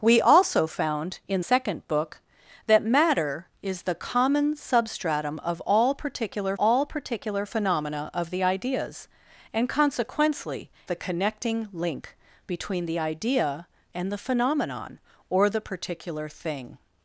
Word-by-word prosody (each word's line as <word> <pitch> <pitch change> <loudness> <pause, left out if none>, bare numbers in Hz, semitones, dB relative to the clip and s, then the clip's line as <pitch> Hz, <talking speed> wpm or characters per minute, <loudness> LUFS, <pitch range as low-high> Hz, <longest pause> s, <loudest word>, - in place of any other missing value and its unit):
We 230 +2 +7
also 345 - +7
found, 155 +2 -3
in 195 -2 0
second 235 -1 0
book, 155 +1 -2 0.5
that 215 -1 +7
matter 225 - +3
is 190 -3 -5
the 180 -2 -2
common 285 - +2
substratum 160 - 0
of 170 +1 -3
all 235 +7 +4
particular 210 -9 -3
all 235 +8 +3
particular 220 -9 -4
phenomena 155 -9 -1
of 175 -1 -3
the 185 +1 -2
Ideas, 190 +9 -1 0.4
and 230 +3 +1
consequently 295 +1 0 0.2
the 175 - -3
connecting 215 +6 -2
link 170 -3 -5 0.3
between 180 0 -3
the 165 0 -2
Idea 160 - -1 0.3
and 180 +2 -3
the 205 - -3
phenomenon, 255 +6 -1 0.3
or 195 +3 +5
the 220 +1 -2
particular 170 -5 -6
thing. 150 -4 -8
200 Hz, 125 wpm, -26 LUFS, 170-245 Hz, 0.5 s, We